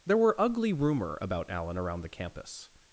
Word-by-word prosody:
There 200 Hz, +2 st, +5 dB
were 220 Hz, -3 st, +5 dB
ugly 230 Hz, +1 st, +3 dB
rumor 145 Hz, -, +1 dB
about -, -, -3 dB
Allen 85 Hz, 0 st, -5 dB
around 85 Hz, -1 st, -4 dB
the 80 Hz, -, -10 dB
campus. -, -, -10 dB
145 Hz, 185 wpm, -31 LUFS, -, -, There